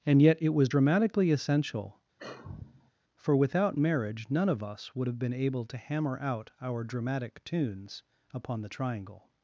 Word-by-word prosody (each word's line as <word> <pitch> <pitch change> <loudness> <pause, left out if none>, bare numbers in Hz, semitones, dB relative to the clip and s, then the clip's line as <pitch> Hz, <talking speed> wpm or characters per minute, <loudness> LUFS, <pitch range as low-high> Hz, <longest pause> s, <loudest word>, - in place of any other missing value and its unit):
And 140 -2 +7
yet 160 +1 +9
it 155 - +3
was 145 -4 +4
dramatically 175 - +4
essential, 140 -8 -1 1.2
for 150 - +1
without 175 +8 +2
marriage 115 -8 0
none 170 +8 +2
of 115 - -1
us 105 +5 -11
would 130 0 -3
have 120 -1 -4
been 125 -1 -2
able 130 -2 -2
to 115 +3 -11
hammer 145 +2 -3
out 125 -6 -4
our 125 -2 -5
dramatic 125 +1 -5
tunes 105 - -5 0.3
upon 125 -2 -6
the 105 - -9
triangle. 105 -4 -7
130 Hz, 160 wpm, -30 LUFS, 115-150 Hz, 1.2 s, yet